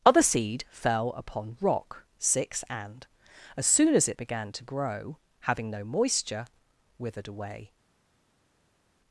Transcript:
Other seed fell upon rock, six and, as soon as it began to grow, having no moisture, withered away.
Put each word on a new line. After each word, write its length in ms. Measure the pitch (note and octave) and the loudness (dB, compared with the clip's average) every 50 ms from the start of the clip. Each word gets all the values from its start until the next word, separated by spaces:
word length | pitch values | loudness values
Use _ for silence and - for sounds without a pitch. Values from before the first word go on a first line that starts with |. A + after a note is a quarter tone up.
| _ | _
Other 200 | B3+ B3+ E4+ D#4 | 8 8 8 6
seed 420 | - - C3+ A2 G#2 A2 B2 - _ | 6 2 2 0 0 -4 -6 -8 _
fell 420 | - - - B2 A2+ A2 A2+ B2 - | -14 -2 0 0 2 2 0 -2 -6
upon 420 | B2 - - - A#2 G#2+ A2+ A#2+ - | -8 -14 -8 -8 -8 -8 -8 -8 -2
rock, 440 | G3 G3 C#3 G2+ - _ - - - _ _ | 0 0 0 0 -4 _ -20 -20 -20 _ _
six 460 | _ - - - B3+ - - - - - - | _ 0 0 2 0 0 -4 -6 -10 -8 -6
and, 340 | B2+ A2+ G2+ G2+ G#2+ C3 - _ _ _ _ - - - - - - | -8 -8 -8 -10 -14 -18 -20 _ _ _ _ -20 -20 -20 -20 -12 -8
as 120 | - - | -2 2
soon 260 | - - - D4+ E4 D4 | 4 4 6 6 6 6
as 160 | G3 - - | 4 4 2
it 80 | - | -2
began 380 | - A#2+ - A#2 A2+ G#2+ G2+ - | -6 -6 -6 -4 -6 -6 -8 -10
to 100 | - A#2+ | -12 -12
grow, 540 | - C3+ C#3 C#3+ B2 G#2 G2+ G#2 B2 D3+ _ _ _ _ _ | -8 -6 -4 -4 -4 -4 -6 -8 -10 -12 _ _ _ _ _
having 280 | - - A#2+ A#2+ A2+ A2 | -2 0 0 0 -2 -6
no 140 | G#2+ G#2 G#2 | -8 -8 -8
moisture, 640 | G#2+ C3 F#3+ A#3+ C4+ - - - - G#2 G#2+ A#2+ - _ _ _ _ _ _ _ _ _ | -4 0 0 0 2 0 -2 -2 -4 -8 -8 -8 -10 _ _ _ _ _ _ _ _ _
withered 300 | - B2 A#2 - G#2+ G2 | -8 -8 -8 -8 -8 -10
away. 440 | G#2+ G2+ G#2 G#2 G2+ G#2 A2 G#2+ - _ _ _ _ _ _ _ _ _ _ _ _ _ _ _ _ _ _ _ _ _ _ _ _ _ _ _ _ | -10 -10 -10 -10 -10 -10 -14 -16 -18 _ _ _ _ _ _ _ _ _ _ _ _ _ _ _ _ _ _ _ _ _ _ _ _ _ _ _ _